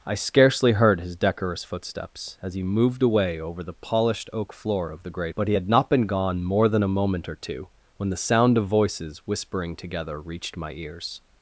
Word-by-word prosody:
I 105 - -3
scarcely 130 +3 +6
heard 110 -4 +5
his 90 0 -9
decorous 95 -1 -1
footsteps, - - -10
as 95 0 -8
he 95 - -4
moved 120 +7 +1
away 100 -9 +3
over 85 +2 -8
the 90 0 -10
polished 110 +4 -1
oak 110 -3 -5
floor 100 -6 -3
of 80 +3 -14
the 90 - -10
great 85 -2 -6
but 105 -1 -2
he 105 - +2
had 100 -2 0
not 125 +4 +4
been 125 -6 +4
gone 95 -2 -2
more 100 +5 +4
than 110 -1 +2
a - - 0
moment 95 -3 -1
or - - -7
two, - - -9 0.3
when 100 -1 -3
the 95 - -3
sound 120 +3 +4
of 105 -4 +2
voices 100 -7 0
whispering 95 -4 -5
together 80 -4 -8
reached 85 +4 -9
my 75 -3 -8
ears. 75 -1 -9
95 Hz, 210 wpm, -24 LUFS, 85-110 Hz, 0.3 s, scarcely